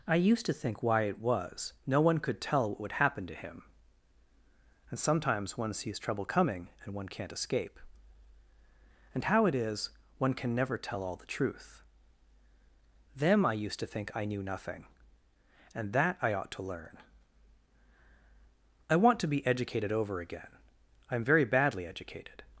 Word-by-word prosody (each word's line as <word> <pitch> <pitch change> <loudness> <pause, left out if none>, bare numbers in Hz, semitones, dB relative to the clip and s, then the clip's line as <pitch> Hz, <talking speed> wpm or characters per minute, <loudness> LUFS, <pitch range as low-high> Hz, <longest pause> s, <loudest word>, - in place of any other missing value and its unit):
I 160 - +4
used 215 +7 +5
to 160 - +2
think 130 -8 -5
why 115 -2 +4
it 100 -2 -3
was 120 +1 -2
no 140 +2 +4
one 165 0 +5
could - - -4
tell 135 -7 +1
what 100 - -7
would 105 -1 -7
happen 140 -10 +2
to 80 - -11
him; - - -13 1.2
and - - -8
sometimes 135 - 0
one 110 -3 -3
sees 105 0 -5
trouble 105 -4 -4
coming 100 - +1
and 100 - -10
one 100 -1 -7
can't - - -9
escape; - - -3 1.3
and 130 - -3
how 220 +2 +6
it 180 - +4
is 110 -4 -2 0.3
one 130 0 +2
can 125 -2 -3
never 125 -2 0
tell 100 - -6
all 90 -2 -6
the - - -24
truth.... - - -4 1.3
Them 190 +9 +5
I - - +3
used 105 -2 -5
to - - -4
think 105 0 -8
I 110 -2 -3
knew 105 -1 -4
nothing, 95 -1 -8 0.9
and 110 -3 -6
that 155 +8 +3
I 115 - +2
ought 95 - -4
to 95 - -9
learn. 90 -4 -10 1.9
I 160 - +6
want 235 +7 +7
to 175 - 0
be 145 -2 -1
educated 120 -4 0
over 105 -4 -1
again; 85 - -12 0.5
I'm 120 -2 -1
very 150 +3 +7
badly 130 -7 +3
educated. 80 - -13
115 Hz, 165 wpm, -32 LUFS, 100-145 Hz, 1.9 s, want